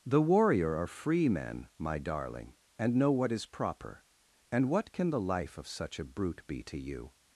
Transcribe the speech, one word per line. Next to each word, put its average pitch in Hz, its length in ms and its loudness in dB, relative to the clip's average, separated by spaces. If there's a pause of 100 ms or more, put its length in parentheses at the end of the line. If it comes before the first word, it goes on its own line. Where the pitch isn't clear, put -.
'The 139 180 4
warrior 156 540 6
are 85 120 -2
free 160 420 0
men, 64 480 -2
my 78 220 -4
darling, 65 560 -6 (240)
and 117 160 2
know 139 160 4
what 127 200 0
is 110 140 -2
proper. - 580 -8 (480)
And 127 180 2
what 190 220 0
can 180 200 0
the 135 100 0
life 92 360 -2
of 73 100 -12
such - 320 -8
a 82 40 -6
brute 80 440 -4
be 65 160 -6
to - 140 -10
you? 65 340 -10 (240)